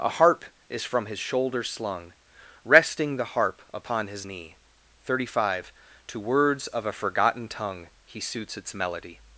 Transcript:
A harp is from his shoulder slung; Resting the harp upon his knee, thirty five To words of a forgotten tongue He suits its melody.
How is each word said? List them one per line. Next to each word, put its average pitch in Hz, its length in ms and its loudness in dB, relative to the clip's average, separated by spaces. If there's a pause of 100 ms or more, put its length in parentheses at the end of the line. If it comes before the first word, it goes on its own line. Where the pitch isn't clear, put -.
A 131 80 0
harp 165 340 6 (240)
is 120 160 -6
from 117 220 -2
his 104 140 -8
shoulder 127 420 -2
slung; 92 520 -8 (520)
Resting 147 520 6
the 123 200 -4
harp 104 240 2 (100)
upon 107 360 -4
his 101 180 -10
knee, 92 340 -12 (460)
thirty 127 420 0
five 92 280 -4 (340)
To 113 140 -10
words 139 480 0
of 110 180 -4
a 104 60 -2
forgotten 107 560 0
tongue 92 400 -8 (160)
He - 160 -14
suits - 360 -8
its - 160 -12
melody. 87 480 -6 (160)